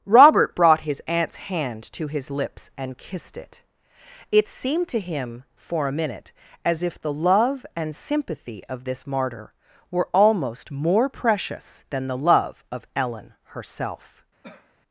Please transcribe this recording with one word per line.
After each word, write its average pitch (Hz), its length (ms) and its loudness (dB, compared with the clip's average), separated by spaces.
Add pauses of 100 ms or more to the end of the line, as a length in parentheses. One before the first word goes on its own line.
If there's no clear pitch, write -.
Robert 233 500 8
brought 165 260 6
his 147 260 -4
aunt's 170 280 -2
hand 131 560 -6
to 156 160 -6
his 143 240 -4
lips - 440 -4
and 131 220 -8
kissed - 400 -8
it. - 260 -14 (680)
It 214 160 4
seemed 320 400 0
to 226 120 -2
him 135 440 -6 (120)
for 156 320 -4
a 139 100 -2
minute 135 360 -6 (320)
as 170 160 0
if 175 180 -4
the 147 140 -4
love 208 520 0 (100)
and 156 200 -4
sympathy - 720 -4
of 127 200 -8
this 127 200 -4
martyr 127 480 -4 (380)
were 180 220 -2
almost 185 580 2
more 170 360 0
precious - 840 -4
than 131 160 -4
the 127 100 -4
love 135 540 2
of 123 240 -10
Ellen 117 380 -4 (100)
herself. - 840 -8 (640)